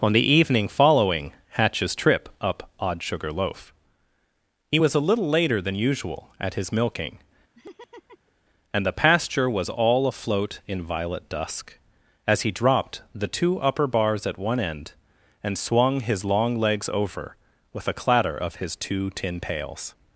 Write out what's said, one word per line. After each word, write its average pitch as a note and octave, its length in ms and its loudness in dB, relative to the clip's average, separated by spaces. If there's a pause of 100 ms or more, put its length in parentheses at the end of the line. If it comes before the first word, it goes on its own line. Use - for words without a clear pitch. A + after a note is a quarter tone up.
On G#2+ 100 4
the B2 180 4
evening C3+ 360 4
following G#2+ 640 4 (180)
Hatch's - 440 0
trip - 340 2 (140)
up - 380 -4
Odd F2+ 240 -4
Sugar D#2+ 280 -6
Loaf, F2 400 -6 (1000)
he D3+ 80 2
was D#3 180 4
a D3 60 4
little F#3 280 0
later D3 320 2
than F#2+ 140 -4
usual G#2+ 640 -4
at F#2+ 160 -4
his G2+ 160 -6
milking, G#2+ 480 -2 (1600)
and G2 100 0
the F#2 80 0
pasture D#3 560 2
was G2 200 -2
all A#2+ 400 2
afloat G#2 580 -2
in F#2+ 160 -4
violet E2+ 460 -6
dusk - 500 -8 (480)
as G#2+ 140 4
he A2 100 0
dropped A#2+ 520 0 (120)
the G#2 140 -4
two F3+ 320 0
upper C#3 260 0
bars G#2+ 400 0
at F2+ 120 -4
one A2+ 200 -2
end D#2 360 -6 (480)
and G2+ 160 -4
swung B2+ 420 2
his G#2 240 -2
long A2+ 340 0
legs G#2+ 300 0
over F#2 480 -4 (380)
with - 120 -6
a F#2+ 60 0
clatter A2+ 440 2
of F2 180 -4
his F2 200 -6
two G2 360 -4
tin F2 280 -6
pails. D2 580 -8 (200)